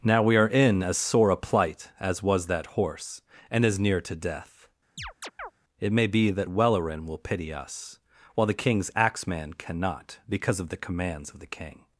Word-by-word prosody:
Now 110 0 +5
we 115 +1 +5
are 110 0 +6
in 130 -8 +5
as 90 -1 -1
sore 110 -3 +4
a 95 - +4
plight - - -1
as 95 -2 -3
was 95 -3 +1
that 85 -3 -3
horse, - - -4 0.3
and 115 0 +3
as 105 -3 +2
near 100 -2 +2
to - - -9
death; 80 - -9 1.1
it 105 - -2
may 115 0 +4
be 110 +1 +3
that 100 -1 -3
Welleran 90 -6 +1
will 80 -1 -9
pity 85 -6 -6
us, 75 - -11 0.4
while 110 -1 +3
the 105 -1 -2
King's 110 -9 +1
axeman 90 -8 0
cannot 90 +2 -7
because - - -2
of - - -7
the - - -8
commands 85 -5 -6
of - - -19
the - - -20
King.' - - -12
95 Hz, 185 wpm, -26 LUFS, 85-110 Hz, 1.1 s, are